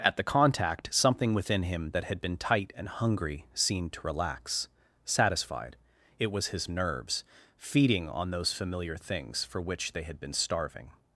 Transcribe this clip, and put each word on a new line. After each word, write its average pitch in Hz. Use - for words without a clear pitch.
At 95
the 110
contact 135
something 123
within 101
him 85
that 87
had 92
been 87
tight 101
and -
hungry 87
seemed 87
to -
relax, 78
satisfied. 78
It 110
was 98
his -
nerves, 85
feeding 113
on 90
those 87
familiar 90
things 73
for -
which 87
they 82
had 80
been 71
starving. 78